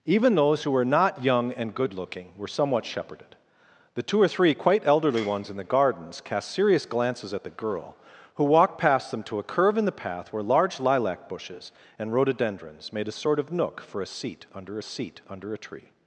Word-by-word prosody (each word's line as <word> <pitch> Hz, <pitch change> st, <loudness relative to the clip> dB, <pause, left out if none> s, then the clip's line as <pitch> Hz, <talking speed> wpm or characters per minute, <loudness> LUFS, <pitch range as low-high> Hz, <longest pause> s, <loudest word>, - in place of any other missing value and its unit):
Even 220 Hz, +9 st, +5 dB
those 150 Hz, -2 st, +3 dB
who 145 Hz, -, -1 dB
were 130 Hz, -2 st, +3 dB
not 140 Hz, +1 st, +3 dB
young 125 Hz, -2 st, +2 dB
and 115 Hz, -4 st, -7 dB
good 130 Hz, -3 st, -2 dB
looking 90 Hz, -1 st, -10 dB
were 100 Hz, 0 st, -9 dB
somewhat -, -, 0 dB
shepherded. -, -, -10 dB, 0.6 s
The 120 Hz, -, -4 dB
two 200 Hz, -, 0 dB
or 200 Hz, -, +7 dB
three 170 Hz, -4 st, +3 dB
quite 195 Hz, +8 st, +3 dB
elderly 145 Hz, -5 st, +4 dB
ones 100 Hz, 0 st, -4 dB
in 100 Hz, -, -11 dB
the 100 Hz, -, -7 dB
Gardens 90 Hz, -8 st, 0 dB
cast 100 Hz, -2 st, -5 dB
serious 200 Hz, +1 st, +3 dB
glances 120 Hz, +1 st, -3 dB
at -, -, -6 dB
the -, -, -10 dB
girl -, -, -7 dB, 0.4 s
who 150 Hz, -, +2 dB
walked 165 Hz, +3 st, +5 dB
past 145 Hz, -6 st, +3 dB
them 110 Hz, -, -6 dB
to 105 Hz, +1 st, -6 dB
a -, -, -5 dB
curve 200 Hz, -, +2 dB
in 225 Hz, -, +2 dB
the 190 Hz, -, +1 dB
path 90 Hz, -, -9 dB
where 110 Hz, -1 st, -5 dB
large 160 Hz, -, +2 dB
lilac 130 Hz, -9 st, 0 dB
bushes -, -, -12 dB, 0.2 s
and 110 Hz, +1 st, -6 dB
rhododendrons 100 Hz, -, -2 dB
made 105 Hz, 0 st, -4 dB
a -, -, -7 dB
sort 150 Hz, +5 st, 0 dB
of 145 Hz, +2 st, -4 dB
nook 175 Hz, -1 st, -3 dB
for -, -, -8 dB
a -, -, -6 dB
seat -, -, -9 dB
under 95 Hz, +2 st, -10 dB
seat -, -, -9 dB
under 100 Hz, +2 st, -9 dB
a -, -, -5 dB
tree. -, -, -16 dB
125 Hz, 215 wpm, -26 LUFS, 105-155 Hz, 0.6 s, or